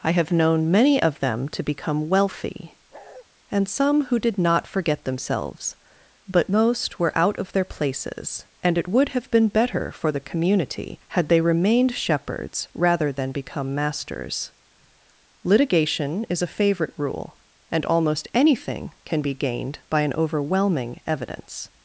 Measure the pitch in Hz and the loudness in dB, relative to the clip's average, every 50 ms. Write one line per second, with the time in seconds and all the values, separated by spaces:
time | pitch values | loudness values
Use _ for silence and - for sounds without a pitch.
0 | - 165 170 175 165 - 175 165 160 160 160 160 160 160 180 208 254 294 285 - | 0 2 2 2 2 2 2 4 4 4 4 4 2 4 4 4 6 4 4 4
1 | - 151 147 - - 127 110 117 131 147 - - 147 - 147 - - 170 147 151 | 2 0 0 0 -2 -2 0 -2 -4 -4 -6 -6 -4 -4 -4 -4 -4 -2 -2 -2
2 | 151 156 185 190 202 196 - - - - - - - 165 - _ _ _ - - | 0 2 2 2 2 2 -2 -6 -8 -8 -8 -10 -14 -16 -18 _ _ _ -20 -20
3 | - - - - - _ _ _ _ _ 214 202 196 - - - 277 285 294 302 | -20 -20 -20 -20 -20 _ _ _ _ _ -2 -2 -2 -2 0 0 2 2 2 2
4 | 277 - 247 226 - 233 202 - 175 170 170 - - - - 190 170 - 147 - | 2 2 0 0 0 0 0 2 2 2 2 2 0 -2 -6 -2 0 0 -2 -2
5 | _ 135 131 127 - - 131 107 73 67 - - - - - _ _ _ _ _ | _ -6 -6 -4 -4 -4 -2 -2 -2 -6 -8 -8 -10 -10 -10 _ _ _ _ _
6 | _ _ _ _ _ - 180 180 - - 185 214 226 233 240 - - - - - | _ _ _ _ _ 2 2 2 2 4 2 4 4 4 2 0 -4 -8 -4 -2
7 | 170 165 - 165 165 202 - - 185 - - 196 185 - - - 156 139 131 - | -2 0 2 2 2 2 2 -2 -6 -2 -2 -2 -2 -2 -4 -2 -2 -2 -2 -4
8 | - - - - - - - - - _ _ _ - 180 170 170 - 180 185 254 | -6 -8 -8 -8 -10 -10 -12 -12 -16 _ _ _ 0 2 2 2 0 2 2 2
9 | 285 269 - 254 - - - 226 226 208 - 220 240 247 - 139 80 73 - - | 2 4 0 -6 -2 2 4 4 4 4 4 2 0 2 0 -4 -4 -4 -6 -2
10 | - 156 143 143 - - - 165 165 180 208 202 143 - - - - - - - | -2 -2 -2 -2 -6 -4 -2 0 2 4 4 2 2 -2 -6 -10 -8 -10 -10 -14
11 | _ _ - 180 160 151 170 165 165 170 165 165 180 208 226 247 254 254 233 - | _ _ -2 -2 2 4 4 4 6 4 2 4 2 4 4 4 2 2 0 -2
12 | - - 156 139 - - - - - - - - - - _ - 175 175 175 165 | 0 0 0 0 0 -6 -6 -6 -6 -8 -8 -10 -10 -10 _ 0 2 2 2 2
13 | 156 147 135 - 131 131 135 143 135 - - 147 135 135 139 147 147 151 147 - | 0 -2 -2 -2 -4 -4 -4 -6 -8 -6 -6 -6 -4 -4 -2 -2 -2 -2 -4 -6
14 | - - - - 64 - - - - - _ _ _ _ _ _ _ _ _ _ | -8 -8 -8 -8 -8 -8 -8 -8 -8 -10 _ _ _ _ _ _ _ _ _ _
15 | _ _ _ _ _ _ _ _ - 175 190 226 285 269 185 165 151 - - - | _ _ _ _ _ _ _ _ 2 4 4 4 4 4 2 2 2 0 -2 -4
16 | 147 139 160 202 233 - 185 - 180 160 - - 208 202 196 - 165 - _ - | -4 -4 -2 -4 -4 -4 -4 -4 -4 -6 -2 0 0 0 0 0 -4 -6 _ -6
17 | 147 135 - - - - - _ _ _ _ _ _ _ - 165 - - 165 170 | -4 -4 -4 -6 -8 -12 -14 _ _ _ _ _ _ _ -4 -2 0 0 0 2
18 | 165 156 156 - - - - 226 285 320 269 - - - 123 - - 151 - _ | 2 0 -2 -2 -6 -2 0 2 4 4 4 2 -2 -8 -8 -8 -10 -12 -14 _
19 | _ - 165 151 139 143 135 135 - 131 120 120 117 127 147 - _ _ 160 151 | _ -4 -4 -2 -2 -4 -4 -2 -4 -4 -2 -4 -6 -8 -8 -12 _ _ -2 0
20 | 151 147 - - 165 151 160 147 143 147 185 190 202 202 175 139 120 117 120 - | 0 0 0 0 -2 -2 -2 -4 -2 0 0 0 2 2 0 -2 -2 -6 -8 -10
21 | _ - 160 139 131 - - - - - - - - - _ _ | _ -6 -4 -4 -4 -10 -10 -14 -14 -16 -14 -14 -14 -16 _ _